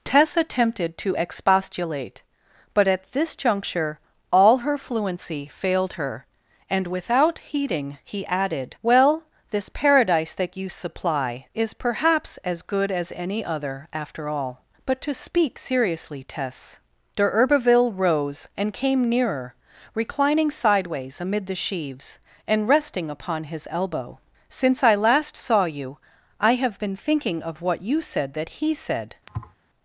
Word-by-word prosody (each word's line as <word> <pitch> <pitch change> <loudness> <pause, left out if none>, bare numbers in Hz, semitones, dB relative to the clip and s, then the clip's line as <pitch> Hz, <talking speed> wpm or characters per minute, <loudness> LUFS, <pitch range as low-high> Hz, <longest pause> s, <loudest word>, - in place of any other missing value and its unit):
Tess 295 +5 +5
attempted 230 - +1
to 190 -2 -1
expostulate, 175 -5 0 0.5
but 205 -2 +5
at 190 0 0
this 315 +5 -1
juncture 180 - -1 0.3
all 205 +7 +8
her 290 +4 -1
fluency 180 - -4
failed 185 +6 -1
her, 135 -5 -5 0.4
and 190 -1 0
without 245 - +2
heeding 165 - -4
he 200 -2 -7
added: 180 -8 -2
"Well, 270 +7 +5 0.2
this 205 -2 -2
paradise 235 - +4
that 185 -1 -3
you 190 0 -6
supply 145 -8 -3
is 225 -1 -1
perhaps 310 +7 +1
as 175 -2 -3
good 200 0 -1
as 175 -2 -2
any 195 +5 -4
other, 145 -2 -6
after 155 0 -7
all. 135 -4 -5 0.2
But 260 0 -1
to 290 - -3
speak 330 +1 -1
seriously, 170 - -1
Tess." 130 -2 -7 0.4
D'Urberville 240 +3 +5
rose 155 -7 0
and 205 0 -2
came 265 -2 +1
nearer, 190 - -1 0.4
reclining 285 +7 +2
sideways 175 - 0
amid 195 +2 -2
the 190 - -4
sheaves, 145 -8 -3 0.3
and 215 +1 +1
resting 285 - +2
upon 155 +2 -5
his 155 0 -8
elbow. 175 -1 -4 0.3
"Since 260 0 +1
I 225 -4 +8
last 240 +9 +3
saw 215 -6 +3
you, 145 -4 -7 0.4
I 220 +3 +5
have 250 -4 -1
been 200 -2 -4
thinking 290 - -1
of 165 0 -9
what 175 -2 0
you 285 - -1
said 135 - -3
that 155 +1 -4
he 310 +1 +1
said. - - -4
190 Hz, 140 wpm, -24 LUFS, 160-245 Hz, 0.5 s, all